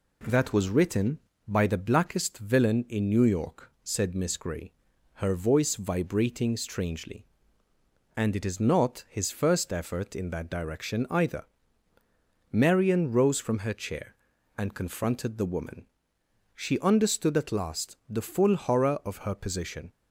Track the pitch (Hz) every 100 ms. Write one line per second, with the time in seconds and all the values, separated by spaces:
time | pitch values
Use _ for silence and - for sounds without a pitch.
0 | _ _ - 120 131 104 95 117 180 101
1 | 101 156 _ _ - 104 104 98 98 139
2 | 180 185 - - 104 127 113 113 117 107
3 | 101 110 123 92 - - - _ - -
4 | 98 92 90 - 87 78 - _ _ _
5 | _ - 98 90 104 143 147 - 98 90
6 | 90 101 120 120 117 113 - - 87 82
7 | - - _ _ _ _ _ _ _ _
8 | _ - 110 98 95 92 110 175 127 -
9 | - - 95 - 151 175 - 90 - 87
10 | 101 - 90 82 82 85 80 78 - 110
11 | 131 170 170 - - _ _ _ _ _
12 | _ _ _ _ _ 107 147 185 190 180
13 | 156 117 135 135 - 110 107 104 - -
14 | - _ _ _ _ - 101 - 92 -
15 | 113 120 120 110 95 87 - - - _
16 | _ _ _ _ _ - - 131 180 214
17 | 208 - 160 151 - 107 85 76 - -
18 | - 110 - - 196 196 - 123 131 143
19 | - - 104 98 101 90 82 - 90 _
20 | _